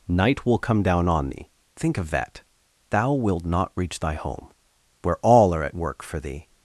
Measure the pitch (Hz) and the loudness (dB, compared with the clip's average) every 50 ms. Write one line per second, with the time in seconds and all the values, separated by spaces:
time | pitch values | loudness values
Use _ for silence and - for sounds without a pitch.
0 | _ - 87 90 95 120 139 - - 120 117 - - - 113 107 95 95 87 87 | _ 0 0 2 2 2 0 0 0 0 0 0 0 0 0 2 2 2 2 2
1 | 87 90 85 78 69 67 - - - _ _ _ _ _ _ - - 165 160 - | 2 2 2 0 -2 -4 -8 -10 -16 _ _ _ _ _ _ -4 -4 -2 -2 -2
2 | 87 76 78 67 55 - _ - _ _ _ _ _ _ _ _ _ _ - 104 | -4 -4 -4 -4 -4 -6 _ -20 _ _ _ _ _ _ _ _ _ _ 0 0
3 | 117 135 147 135 117 101 92 85 85 85 85 87 95 - _ 92 92 82 - - | 2 0 0 0 0 0 -2 -2 -2 -2 0 -2 -2 -2 _ -6 -6 -4 -6 -6
4 | - 78 76 76 - 71 62 - - - _ _ _ _ _ _ _ _ _ _ | -6 -6 -6 -6 -8 -10 -10 -10 -14 -20 _ _ _ _ _ _ _ _ _ _
5 | - 90 85 - - 110 120 120 107 92 87 78 73 71 - 87 82 73 65 - | -4 -4 -2 0 4 6 8 8 8 6 4 0 -2 -4 -4 -4 -6 -6 -6 -8
6 | - - - 78 71 71 67 73 - _ _ _ | -12 -8 -8 -8 -8 -8 -12 -12 -14 _ _ _